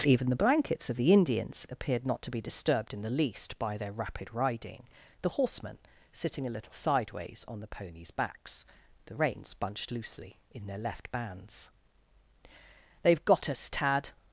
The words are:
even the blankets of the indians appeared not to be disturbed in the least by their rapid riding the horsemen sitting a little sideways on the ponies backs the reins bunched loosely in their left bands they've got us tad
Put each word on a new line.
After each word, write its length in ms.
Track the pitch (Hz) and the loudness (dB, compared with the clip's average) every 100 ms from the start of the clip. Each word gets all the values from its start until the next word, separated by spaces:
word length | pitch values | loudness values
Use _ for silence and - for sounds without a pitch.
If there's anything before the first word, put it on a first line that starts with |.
even 240 | 147 123 127 | 8 6 6
the 60 | |
blankets 540 | 127 214 311 - - - | 4 4 4 2 -2 -2
of 100 | 123 | 2
the 160 | 127 | 8
indians 540 | 202 160 107 101 - - | 8 8 2 0 -2 -4
appeared 360 | 123 - 120 131 | -4 -2 -2 0
not 160 | 117 | -4
to 80 | - | -4
be 100 | 120 | -6
disturbed 520 | 110 - - 123 107 | 0 2 4 2 0
in 80 | 104 | -8
the 100 | 107 | -2
least 480 | 131 139 - - - | 0 0 0 -2 -2
by 180 | 110 104 | -4 -2
their 140 | 101 | -4
rapid 420 | 104 107 - 95 | -4 -6 -6 -8
riding 520 | 113 131 117 98 - - - - - | -2 -2 -2 -10 -14 -20 -20 -20 -4
the 80 | 175 | -2
horsemen 460 | - 262 - 101 107 - - _ | 0 0 -2 -6 -12 -20 -20 _
sitting 340 | - 156 - 131 | -4 -4 -2 -4
a 40 | |
little 220 | 113 - | -6 -8
sideways 720 | - 160 139 107 98 85 - - | -4 2 2 0 -8 -10 -10 -8
on 120 | 110 | -10
the 60 | 107 | -10
ponies 440 | - 95 82 85 | -10 -10 -10 -8
backs 540 | - 117 - - - - - - - - | -4 -4 -4 -6 -6 -8 -20 -20 -20 -14
the 80 | |
reins 400 | 113 151 - - | -2 -2 -2 -10
bunched 360 | - 98 107 - | -4 -6 -4 -6
loosely 460 | 120 110 - 95 - _ | -6 -6 -8 -10 -20 _
in 160 | 117 101 | -12 -8
their 120 | 98 | -6
left 320 | 113 - - | -6 -8 -8
bands 580 | 123 113 92 98 - - _ _ _ _ _ _ _ - - - - - - | -8 -8 -12 -8 -8 -8 _ _ _ _ _ _ _ -20 -20 -20 -20 -20 2
they've 220 | 170 170 | 4 4
got 240 | - 185 - | 4 4 4
us 200 | 131 - | 0 0
tad 420 | - 143 139 - - _ | 0 0 0 -4 -14 _